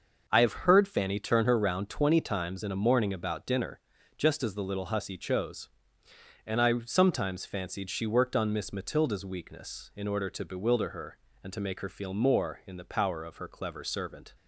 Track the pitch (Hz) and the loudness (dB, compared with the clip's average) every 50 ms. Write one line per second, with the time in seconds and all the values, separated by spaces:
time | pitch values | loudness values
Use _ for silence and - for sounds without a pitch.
0 | _ _ _ _ _ _ - 113 120 113 - - - 175 185 202 202 - - 107 | _ _ _ _ _ _ 4 6 6 4 2 0 4 6 6 6 6 4 -2 -2
1 | 98 95 98 104 - - 120 113 110 123 123 113 104 95 90 92 101 - - - | 0 0 -2 -4 0 2 2 4 4 4 4 4 2 0 0 -2 -4 -4 -2 0
2 | 147 147 165 160 - - 110 92 85 85 92 92 110 101 95 98 104 117 131 123 | 2 4 4 4 2 2 -2 -2 -2 -2 -4 -6 -4 -4 -2 0 2 4 4 4
3 | 107 101 95 90 90 90 82 78 - - 123 131 101 71 - _ _ _ _ _ | 2 0 -2 -2 -4 -4 -4 -4 -2 -2 -2 0 0 -4 -6 _ _ _ _ _
4 | _ _ _ - - 156 151 - - 107 92 104 98 92 98 95 92 85 110 104 | _ _ _ 0 0 0 0 0 -4 -4 -2 -4 -4 -2 -2 -4 -2 -2 -2 -2
5 | - - 95 90 - - 131 110 87 78 85 - - _ _ _ _ _ _ _ | -2 -4 -10 -10 -2 -2 0 0 0 -4 -8 -14 -16 _ _ _ _ _ _ _
6 | _ - - - - - - _ _ 110 110 117 120 120 120 123 117 - - - | _ -20 -20 -20 -20 -20 -20 _ _ -4 0 2 4 4 2 0 -2 0 4 6
7 | 185 190 - - 101 95 92 92 - - - 98 92 90 - 98 95 92 - - | 6 6 4 2 -2 -2 -4 -6 -10 -6 -6 -6 -6 -6 -6 -8 -8 -6 -4 -4
8 | 117 110 107 120 127 - - 120 110 107 107 107 101 - - 98 - - - 151 | -2 2 4 4 2 4 2 0 2 2 0 -2 -2 -4 -6 -6 -6 -2 0 0
9 | 156 131 107 92 95 95 92 90 - - 78 - - - - - - - _ 101 | 2 2 0 -4 -4 -6 -8 -8 -8 -10 -16 -14 -12 -12 -12 -14 -16 -14 _ -6
10 | 101 104 101 101 101 92 - - 95 85 92 92 98 117 123 110 101 85 92 87 | -4 -2 -2 -2 -2 -4 -4 -6 -8 -6 -6 -2 2 2 2 2 2 -2 -4 -8
11 | 78 80 - _ _ _ _ _ - 95 - 107 101 98 95 - - 92 - - | -10 -10 -14 _ _ _ _ _ -14 -10 -6 -4 -4 -4 -4 -6 -8 -10 -8 -6
12 | 98 92 95 104 120 135 131 104 87 80 76 - _ - 92 90 90 _ - 113 | -6 -4 -2 0 2 4 4 4 2 -2 -6 -10 _ -12 -12 -12 -12 _ -2 0
13 | 104 95 87 80 80 85 - - 90 82 - - 92 87 80 73 73 - - 101 | 0 0 0 -4 -6 -10 -10 -12 -14 -14 -10 -8 -8 -8 -8 -8 -8 -6 -6 -6
14 | 92 87 - 76 - - - _ _ | -6 -8 -10 -14 -18 -20 -20 _ _